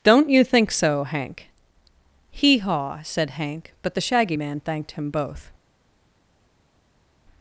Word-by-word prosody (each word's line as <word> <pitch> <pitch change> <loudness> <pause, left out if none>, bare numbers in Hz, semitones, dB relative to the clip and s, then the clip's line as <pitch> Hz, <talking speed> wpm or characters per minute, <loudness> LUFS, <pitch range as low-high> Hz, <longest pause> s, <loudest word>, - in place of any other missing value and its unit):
Don't 260 +8 +7
you 260 -1 +7
think 245 -4 +3
so, 145 -4 +1
Hank?" 140 -2 -8 0.8
"Hee 285 -2 +5
haw!" 160 -9 -4
said 155 -2 -3
Hank, 155 +2 -9
but 185 - -5
the 190 - -3
Shaggy 225 -7 +1
Man 150 -1 -6
thanked 155 0 -7
him 145 -1 -7
both. 145 - -6
160 Hz, 130 wpm, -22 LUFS, 145-215 Hz, 0.8 s, Don't